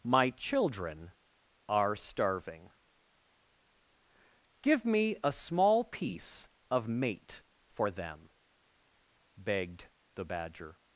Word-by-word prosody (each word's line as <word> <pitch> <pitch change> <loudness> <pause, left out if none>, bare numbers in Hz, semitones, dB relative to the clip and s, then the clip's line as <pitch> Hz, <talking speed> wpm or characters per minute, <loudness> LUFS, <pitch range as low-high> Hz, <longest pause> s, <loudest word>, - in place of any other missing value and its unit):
My 130 +1 +6
children 95 - -1 0.6
are 105 0 +3
starving. 95 -5 -3 1.9
Give 290 -3 +5
me 220 -2 +3
a 145 - +4
small 195 - +4
piece - - -7 0.2
of 125 -3 +2
mate 115 -4 -3 0.2
for 100 - -1
them," 80 -3 -10 1.1
begged 95 -3 -3 0.3
the - - -7
badger. 80 -2 -8
105 Hz, 90 wpm, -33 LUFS, 85-145 Hz, 1.9 s, My